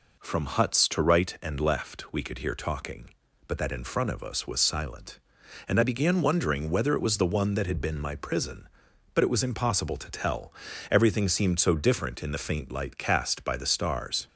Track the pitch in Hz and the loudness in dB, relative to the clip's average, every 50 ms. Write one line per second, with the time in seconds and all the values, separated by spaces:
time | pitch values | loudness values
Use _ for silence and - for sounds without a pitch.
0 | _ _ _ _ - - - 82 73 67 - - 110 - - - - - - - | _ _ _ _ -8 -2 -2 -2 -2 0 2 0 0 2 2 0 0 2 2 2
1 | 76 82 85 87 87 - - - - 80 76 69 76 78 73 - - - - - | 4 6 6 6 4 2 -4 -8 -6 -4 -2 0 2 2 0 0 -4 -10 -12 -14
2 | - - - 76 71 - 73 - 76 69 62 - - - 78 71 - - - 50 | -14 -6 -6 -6 -6 -4 -8 -4 -4 -4 -4 -2 -4 -4 -4 -4 -6 -8 -10 -12
3 | 55 50 - _ _ _ _ _ - - - - 76 - 64 62 62 - - 123 | -14 -18 -20 _ _ _ _ _ -6 -6 -4 -2 -2 -2 -2 -4 -6 -2 -2 0
4 | 127 - 57 - - 53 - - - - 60 - - - - 78 76 64 58 55 | 0 0 -2 -4 -8 -6 -6 -6 -6 -4 0 2 2 2 2 0 -4 -4 -6 -12
5 | - - - - _ _ _ _ - - - - - - 110 113 117 120 117 117 | -14 -18 -18 -20 _ _ _ _ -20 -20 -18 -14 -2 2 4 4 4 4 2 2
6 | 143 170 185 185 147 139 165 180 120 78 71 69 76 78 82 98 117 143 147 - | 2 2 4 4 2 2 2 2 2 2 0 0 0 0 2 2 2 2 2 2
7 | - 113 110 - - 85 98 101 98 104 101 104 101 92 92 - - 80 78 73 | 2 0 2 4 2 4 4 2 2 2 2 0 0 0 0 0 0 -2 -2 -2
8 | 73 73 73 69 - - - 165 131 - - - - - - - _ _ _ _ | -4 -4 -4 -6 -4 -2 -2 -2 -2 -4 -8 -12 -16 -20 -20 -20 _ _ _ _
9 | _ _ _ - - - 123 107 127 127 113 - 123 120 107 - 87 80 76 69 | _ _ _ 2 2 4 2 0 0 -2 0 0 0 2 2 0 -2 -2 -4 -6
10 | - - - - - 85 60 57 - - - - - - - - - - - 104 | -6 -12 -8 -4 -2 -2 -2 -2 -6 -12 -18 -18 -16 -14 -12 -12 -4 2 4 6
11 | 113 110 90 110 101 95 - - 104 92 87 85 - 95 82 76 73 123 127 - | 6 6 4 4 2 2 2 2 2 2 4 4 4 4 2 4 4 2 2 2
12 | - 62 - - - 73 73 76 - - 78 76 67 - - 67 71 - - - | -2 -6 -6 -6 -6 -4 -4 -4 -4 -4 -4 -4 -4 -6 -6 -6 -6 -6 -8 -6
13 | - - 95 65 - - - - - 65 64 64 67 - - - - 85 69 58 | 0 0 0 2 2 -2 -4 -4 -2 -4 -4 -2 -2 -2 0 0 0 0 0 -2
14 | - 50 - - - - _ | -4 -4 -6 -6 -6 -8 _